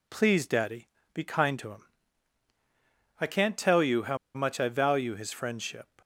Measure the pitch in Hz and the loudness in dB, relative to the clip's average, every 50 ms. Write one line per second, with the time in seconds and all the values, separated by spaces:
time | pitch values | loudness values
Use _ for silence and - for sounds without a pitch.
0 | _ _ - - 220 214 202 170 139 - - 117 110 104 113 117 - _ _ _ | _ _ 0 2 4 4 4 4 2 2 0 0 0 0 -6 -12 -14 _ _ _
1 | _ _ _ 165 156 - - 160 151 143 139 123 - 110 104 107 - _ _ _ | _ _ _ -8 -8 -2 2 2 2 2 2 -4 -8 -12 -14 -14 -20 _ _ _
2 | _ _ _ _ _ _ _ _ _ _ _ _ _ _ _ _ _ _ _ _ | _ _ _ _ _ _ _ _ _ _ _ _ _ _ _ _ _ _ _ _
3 | _ _ _ _ 165 151 - 196 196 220 208 - - 190 175 175 156 135 120 117 | _ _ _ _ -6 -2 2 0 0 0 0 0 2 4 4 6 4 4 2 0
4 | 107 117 139 131 _ _ - 135 139 135 - - 131 120 120 139 139 143 143 139 | 0 -2 -6 -6 _ _ -6 -4 -4 -4 -2 -2 -4 -2 0 0 2 2 2 0
5 | 127 120 107 98 107 - - - 131 120 117 113 - - - 113 - _ _ _ | -2 -4 -6 -8 -10 -10 -8 -6 -6 -6 -6 -6 -10 -10 -12 -14 -20 _ _ _
6 | _ | _